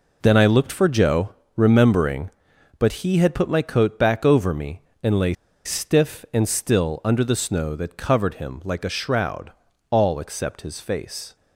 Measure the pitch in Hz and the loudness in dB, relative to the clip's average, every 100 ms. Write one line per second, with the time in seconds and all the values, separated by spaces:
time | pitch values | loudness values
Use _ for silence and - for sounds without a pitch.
0 | _ _ 110 110 107 117 - - 190 120 | _ _ 4 6 6 4 0 0 0 4
1 | 82 80 101 _ _ - 110 117 120 92 | 2 2 -2 _ _ 0 4 6 6 4
2 | 73 67 87 _ _ _ _ _ 113 - | 0 -4 -10 _ _ _ _ _ -2 -2
3 | 180 185 175 - 175 160 156 123 110 - | -2 2 2 0 -2 -2 -2 0 0 2
4 | 113 110 143 143 92 76 73 85 _ _ | 0 2 2 2 2 -4 -8 -12 _ _
5 | 113 101 90 87 _ _ - - - 151 | -2 0 0 -2 _ _ -10 -10 0 0
6 | 151 - - 117 110 - - 107 80 78 | 0 -6 -6 -2 -2 -4 0 0 0 -4
7 | 110 117 123 120 - 90 78 76 85 - | -2 -2 0 -2 -2 -4 -4 -6 -10 -8
8 | - 127 98 - 71 65 92 90 92 - | -2 0 0 -6 -12 -12 -8 -6 -6 -8
9 | - 123 87 50 - _ _ _ _ 117 | -4 -4 -4 -8 -16 _ _ _ _ 0
10 | 101 73 - - 73 - 78 - - 92 | 0 -2 -10 -8 -10 -10 -14 -14 -8 -8
11 | - - - _ _ | -8 -16 -18 _ _